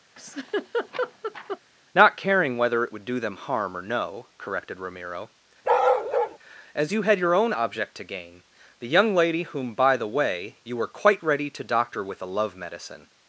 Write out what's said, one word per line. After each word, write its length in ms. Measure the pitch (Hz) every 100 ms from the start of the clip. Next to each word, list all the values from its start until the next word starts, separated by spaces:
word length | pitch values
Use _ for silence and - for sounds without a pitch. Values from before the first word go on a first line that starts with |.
| _ - - 285 262 415 - 466 - - 494 _ 427 - - - _ _ _
"Not 220 | 175 208 -
caring 400 | 196 196 151 120
whether 280 | 120 117
it 80 | 117
would 120 | 107
do 160 | 101 123
them 160 | 110 95
harm 400 | - 123 98 92
or 60 |
no," 460 | 95 120 87 101 - _
corrected 420 | - 95 - 92
Ramiro, 480 | 92 90 87 87 110 _ _ _ - - 494 494 - 480 440 - - - -
"as 200 | - 151
you 80 | 214
had 180 | 196 196
your 160 | 175
own 160 | 175 233
object 460 | 127 113 110 104 -
to 80 |
gain, 400 | 92 95 85 87 _ _ - _
the 100 | 120
young 240 | 170 220
lady 300 | 185 170 165
whom, 320 | 170 147 127
by 220 | 110 131 131
the 120 | 107
way, 520 | 127 131 90 101 -
you 140 | 113 120
were 120 | 107
quite 320 | - - -
ready 300 | 160 143 147
to 140 | -
doctor 400 | 127 117 120 110
with 180 | 98 95
a 40 | 92
love 280 | 98 107
medicine." 540 | 90 87 85 - 78 73 _